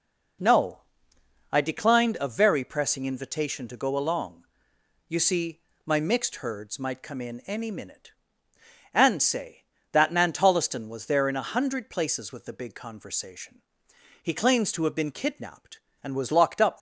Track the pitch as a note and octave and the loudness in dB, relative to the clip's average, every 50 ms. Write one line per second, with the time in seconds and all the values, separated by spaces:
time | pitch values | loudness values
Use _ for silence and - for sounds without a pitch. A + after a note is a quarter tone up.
0 | _ _ _ _ _ _ _ _ F3+ G#3+ B3 E3+ A2 F2+ - _ _ _ _ _ | _ _ _ _ _ _ _ _ 4 6 6 6 4 0 -6 _ _ _ _ _
1 | _ _ _ _ _ _ _ _ _ _ - D3 C#3 D3+ D3+ - - A3 A#3 A#3 | _ _ _ _ _ _ _ _ _ _ 0 2 2 2 -4 2 4 4 6 6
2 | A#3 A#3 G#3 - C#3+ C3 A2 C#3+ G#3 G#3 E3+ C#3 B2+ _ - D3+ C#3+ - - C3+ | 4 2 0 -2 -4 -4 2 4 4 4 4 2 -2 _ -2 -2 -2 -2 -2 -4
3 | C3 C3+ C3+ B2 C3+ - - D3+ D3+ C3+ - - B2+ A2 B2+ G#2+ C#3 C3+ C#3 C#3 | -4 -4 -4 -6 -6 -8 -4 -4 -4 -4 -4 -8 -8 -10 -8 -4 -4 -2 -2 0
4 | C#3+ D#3 F3 E3 A2+ F2 E2+ F2 _ _ _ _ _ _ _ _ _ _ _ _ | 0 0 -2 -2 -4 -6 -10 -18 _ _ _ _ _ _ _ _ _ _ _ _
5 | _ _ D#3+ E3 - - F#3 F3 E3+ E3 D#3+ _ _ _ _ _ _ D#3 D#3 D3+ | _ _ -4 -2 0 0 0 -2 -2 -6 -10 _ _ _ _ _ _ 0 0 0
6 | D3+ E3+ A3+ A#3+ - - - - - A#2+ A2 G#2 G#2+ G#2+ - - C3+ C3 C3 - | 2 0 0 0 -2 -6 -8 -6 -6 -6 -6 -6 -10 -12 -10 -6 -6 -6 -6 -8
7 | - - C#3+ C3 B2 A#2+ A#2+ A#2+ _ - G3+ A3 A3+ A3+ G3+ D#3 G#2 F#2 E2 _ | -10 -10 -8 -8 -8 -8 -10 -10 _ -8 -6 -6 -6 -6 -8 -8 -10 -12 -16 _
8 | _ - _ _ _ _ _ _ _ _ _ _ _ - - _ _ _ - F3+ | _ -20 _ _ _ _ _ _ _ _ _ _ _ -20 -20 _ _ _ 4 4
9 | B3+ C4 G3+ D3+ - - - A#2 F2+ E2 - _ _ _ _ _ _ _ - D3+ | 4 4 4 0 -2 -2 -2 -4 -8 -10 -16 _ _ _ _ _ _ _ 4 4
10 | D3+ - E3+ F3 F3 E3+ - - F3+ F#3+ F3+ F3 - - - B2 A2 G#2+ A2+ A2+ | 4 4 4 2 2 2 2 4 4 6 6 4 0 -2 -6 -6 -8 -8 -10 -10
11 | - - D3 C#3 C#3 C3+ C3+ C3+ A#2+ - - A#3+ C#4 C4+ C4+ C4 G#3+ _ - F#3 | -2 0 2 2 2 2 -2 -4 -6 -2 -2 -2 -2 -2 -4 -6 -8 _ -4 -4
12 | E3 C#3 - - G#2+ - - A#2+ _ - A2 - B2 A2+ - - - A#2 A2 G#2+ | -2 -2 -2 -6 -6 -10 -14 -12 _ -12 -10 -8 -10 -10 -10 -12 -14 -12 -14 -14
13 | - G2+ - - - F#2+ F2+ - - - _ _ _ _ _ _ _ _ _ _ | -12 -8 -8 -8 -8 -10 -14 -16 -18 -18 _ _ _ _ _ _ _ _ _ _
14 | _ _ _ _ _ E3+ D#3+ - G#3 B3 C4 A#3+ G#3+ - - - D#3+ D#3 C3+ D#3 | _ _ _ _ _ -6 -4 2 2 4 4 4 2 -2 -2 0 -2 0 0 0
15 | D#3 D3+ - - - D4 D4 _ A#2 F2+ C#2+ - _ _ - _ _ _ _ _ | -2 -2 -4 -4 -4 -4 -4 _ -14 -14 -14 -18 _ _ -20 _ _ _ _ _
16 | - C#3 C3+ C3+ C3 A2+ D3 E3 E3 - - - G#3+ F#3 - - | -10 -6 -4 -4 -2 4 6 6 6 6 6 2 2 2 4 -2